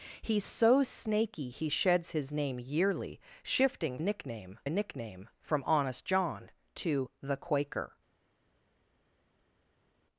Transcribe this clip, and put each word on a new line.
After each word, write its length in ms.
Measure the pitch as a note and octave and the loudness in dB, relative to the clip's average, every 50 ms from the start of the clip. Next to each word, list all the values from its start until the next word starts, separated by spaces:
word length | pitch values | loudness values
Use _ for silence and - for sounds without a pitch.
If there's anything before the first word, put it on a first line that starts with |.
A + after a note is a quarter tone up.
| - - - - | -16 -16 -16 -10
He's 240 | - - A3 G#3 G3+ | -2 0 0 2 2
so 380 | - - - A3+ A3+ B3+ C#4 C#4 | 2 4 4 6 6 6 6 6
snaky 640 | - - - - A3 G#3 G#3+ A3+ A3 - - C#3 B2 | 4 4 2 2 2 2 2 0 0 -2 -8 -8 -8
he 200 | - - D#3+ D3+ | -4 -4 -2 0
sheds 420 | - - - F#3+ F3 F3+ E3 - | 0 2 4 4 4 4 2 0
his 220 | - D#3 C#3 C3 D3 | -2 -2 -2 -2 -2
name 260 | D3+ D3 C#3 B2+ B2 | -2 -2 -2 -4 -6
yearly, 600 | A#2+ B2+ C#3+ D#3 F#3 G3+ F#3 C3+ G#2+ D#2+ D2+ - - - - - - | -6 -4 0 0 2 2 0 -2 -4 -6 -8 -12 -18 -20 -20 -12 -4
shifting 560 | - - - C4 C4 - - - C#3 B2+ C3 | -2 2 4 4 2 2 -2 -4 -4 -2 -2
nickname 600 | D#3+ G3 G#3 - - C#3 A#2 G#2+ F#2+ F2+ G2+ - _ | -2 -2 -2 -4 -6 -8 -8 -8 -10 -12 -14 -8 _
a 60 | C#3 | -2
nickname 600 | D#3+ G3 G#3 - - C3 A#2 G#2+ F#2 F2+ G2 - _ _ | -2 -2 -4 -4 -6 -8 -8 -8 -10 -14 -16 -18 _ _
from 240 | - - D#3+ C#3+ C3+ | -4 -2 -2 -2 2
Honest 400 | - D#3+ D3+ C#3 C3+ B2+ - - | 2 2 2 2 0 -2 -4 -2
John 460 | - F#3+ F#3+ F#3 D3+ A2 G2+ F#2+ F2 - _ _ _ _ | 0 0 0 2 0 -4 -6 -10 -16 -20 _ _ _ _
to 340 | - - F3 D3 C#3 C3 - _ _ | -4 -2 0 0 0 0 -2 _ _
The 160 | - C#3 C3+ | -4 -4 -4
Quaker. 580 | C3 - - D3+ C#3 C#3+ C#3+ - G#2+ C#2+ - - _ _ _ _ _ _ _ _ _ _ _ _ _ _ _ _ _ _ _ _ _ _ _ _ _ _ _ _ _ _ _ _ _ _ _ _ _ _ _ _ _ _ _ _ | -4 -2 0 0 0 0 -2 -4 -6 -6 -6 -12 _ _ _ _ _ _ _ _ _ _ _ _ _ _ _ _ _ _ _ _ _ _ _ _ _ _ _ _ _ _ _ _ _ _ _ _ _ _ _ _ _ _ _ _